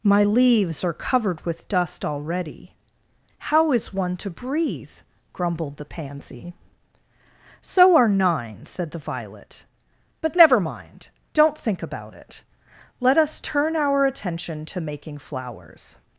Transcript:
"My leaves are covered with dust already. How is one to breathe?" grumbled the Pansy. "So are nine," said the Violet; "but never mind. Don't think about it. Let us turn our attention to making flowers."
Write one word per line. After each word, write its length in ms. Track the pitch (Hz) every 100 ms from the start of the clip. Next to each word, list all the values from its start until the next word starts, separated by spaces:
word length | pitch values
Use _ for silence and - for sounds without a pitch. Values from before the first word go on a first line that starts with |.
"My 200 | 202 202
leaves 600 | 208 220 254 233 180 156
are 100 | 180
covered 520 | - - 254 214 165
with 220 | 175 156 -
dust 380 | 190 175 -
already. 680 | 175 147 151 180 165 - 185 _ _ _ _ _ _ _
How 340 | - 311 320
is 220 | 247 -
one 220 | 185 180 180
to 120 | 202
breathe?" 640 | 165 247 302 320 147 131 - _ _ _
grumbled 440 | - 175 165 147 143
the 80 |
Pansy. 680 | 147 - 143 143 - - 170 - - _ _ _ _ _ _ _ - -
"So 340 | - - 370
are 120 | 339 226
nine," 580 | 196 190 151 117 104
said 260 | - - 165
the 60 | 165
Violet; 680 | - 127 107 104 - - - _ _ _ _ _
"but 140 | 320
never 240 | 359 320 233
mind. 500 | 165 110 82 - - _ _
Don't 240 | - 302 302
think 260 | - 196
about 300 | 147 120 107
it. 300 | 90 - - _ _ _ - - _
Let 160 | 247 302
us 220 | 302 -
turn 360 | - 294 311
our 300 | 320 285 277
attention 600 | 269 262 185 165 - 151
to 160 | 156 185
making 380 | 156 147 - 147
flowers." 800 | - 131 127 98 - - - - _